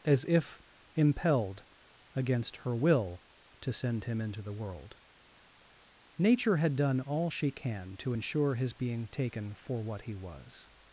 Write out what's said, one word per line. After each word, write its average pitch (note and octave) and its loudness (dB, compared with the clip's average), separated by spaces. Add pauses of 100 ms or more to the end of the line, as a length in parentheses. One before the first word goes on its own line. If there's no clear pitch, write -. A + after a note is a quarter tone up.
As C#3+ 4
if - 2 (340)
impelled, C#3+ 4 (520)
against B2+ 0
her B2 -4
will, A#2 2 (400)
to B2+ -2
send A#2 -2
him A2+ -2
into A2 -4
the G2+ -8
world. G2 -8 (1200)
Nature G#3+ 4
had D3+ 2
done C3+ 2
all D3 -2
she D3 -2
can G2 -6
to B2+ -4
ensure C#3 0
his A#2+ -2
being A#2 -4
taken A2+ -4
for A#2 -6
what G#2+ -6
he A2 -8
was. F2 -10 (240)